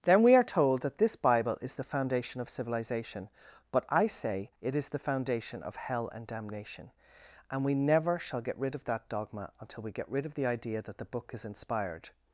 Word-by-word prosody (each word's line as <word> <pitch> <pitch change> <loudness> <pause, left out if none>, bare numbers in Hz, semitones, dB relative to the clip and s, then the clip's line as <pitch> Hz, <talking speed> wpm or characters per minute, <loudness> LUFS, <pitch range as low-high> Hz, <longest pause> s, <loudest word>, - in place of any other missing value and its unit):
Then 190 +5 +8
we 245 +2 +11
are 250 - +9
told 135 - +3
that 140 -1 -4
this 220 +1 +5
bible 115 -2 +3
is 125 +2 -4
the 135 - -5
foundation 130 -2 -2
of 120 - -8
civilization, 115 -4 -3 0.4
but - - +2
I - - +5
say 95 +2 +3
it 130 - -3
is 145 -1 0
the 145 - -4
foundation 130 -5 -2
of - - -9
hell 120 -3 -4
and 115 +1 -11
damnation!, 105 -2 -8 0.6
and 135 +1 -2
we 140 - +2
never 160 +5 +4
shall 130 -7 -3
get 120 - -5
rid 135 +2 -3
of 145 - -10
that 115 -1 -4
dogma 105 -2 -6
until 110 +1 -9
we 110 - -7
get - - -7
rid 140 +3 -2
of 155 - -9
the 140 -3 -1
idea 115 -2 -2
that - - -13
the - - -8
book 120 -1 -8
is 115 - -5
inspired. 105 -5 -4
125 Hz, 215 wpm, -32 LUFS, 115-140 Hz, 0.6 s, we